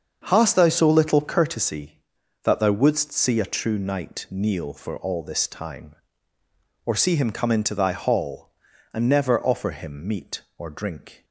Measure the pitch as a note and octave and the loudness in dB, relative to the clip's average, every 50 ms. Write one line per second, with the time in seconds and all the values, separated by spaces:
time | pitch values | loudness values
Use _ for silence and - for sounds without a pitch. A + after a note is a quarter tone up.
0 | _ _ _ _ - - F#3 G#3+ A#3 - - F#3+ F3 E3+ - - E3 D#3 D#3+ D#3+ | _ _ _ _ -2 2 4 4 4 4 4 4 4 4 6 4 4 6 6 6
1 | D3+ D3+ - D3 D3 - - - D#3+ D3 - A2+ - - - D2+ C#2+ D2 _ _ | 4 6 2 2 2 2 0 0 0 2 0 -4 -4 -4 -4 -8 -10 -12 _ _
2 | _ _ _ _ _ _ _ _ _ A2+ G2+ - A2 G#2+ G2+ G2+ B2+ D3+ D3+ D3+ | _ _ _ _ _ _ _ _ _ 0 2 4 4 2 4 4 4 2 2 0
3 | - - - - - - A#2 A2+ G2 - - - - A#2 G#2+ G2+ G2 G2 F#2+ F#2 | -6 -6 -4 -2 0 0 0 0 -2 -2 -6 -4 -2 -2 -2 -2 -2 -4 -4 -6
4 | E2+ - - - - _ F#2+ F#2+ G2+ G#2+ G2+ F2+ D#2 C#2+ C#2+ - - E2+ D#2 - | -6 -8 -12 -14 -12 _ -6 -2 -2 0 0 -2 -4 -6 -10 -10 -10 -10 -8 -6
5 | - F#2+ F2+ E2+ D#2 D#2+ D#2 - - - - - D#2+ D#2+ D2 C2+ D2+ D2+ D2+ _ | -4 -4 -4 -4 -6 -6 -6 -6 -6 -6 -6 -10 -10 -10 -10 -12 -14 -18 -20 _
6 | _ _ _ _ _ _ _ _ _ _ _ _ _ _ _ _ _ B2 G#2+ - | _ _ _ _ _ _ _ _ _ _ _ _ _ _ _ _ _ -4 -2 0
7 | - F#3 F3 C#3+ C#3 A2+ G2+ - - A#2 A#2 A2 G#2+ - G#2 F#2 F#2+ F#2+ F2+ - | 0 2 2 2 0 0 -2 -2 0 0 2 0 0 -2 0 0 0 0 0 -2
8 | - - A#2+ G2 D#2 C#2+ C#2 - - _ _ _ _ _ _ _ _ _ - A2 | -2 0 0 0 0 -4 -8 -12 -16 _ _ _ _ _ _ _ _ _ -4 -2
9 | A#2+ B2 C#3+ C#3+ C3+ C3 A#2+ - - B2+ A#2+ - - F#2+ D#2 - - D#2 C#2+ D2 | 2 2 2 2 4 2 0 2 2 0 0 0 -2 -6 -6 -6 -10 -10 -10 -8
10 | D#2+ G2+ A2 F2+ - _ - - _ _ _ _ E2+ D#2+ D2+ - G#2+ G2+ E2 C#2+ | -4 -4 -4 -4 -6 _ -14 -14 _ _ _ _ -10 -10 -8 -6 -6 -6 -6 -8
11 | - - - - _ _ | -14 -20 -20 -20 _ _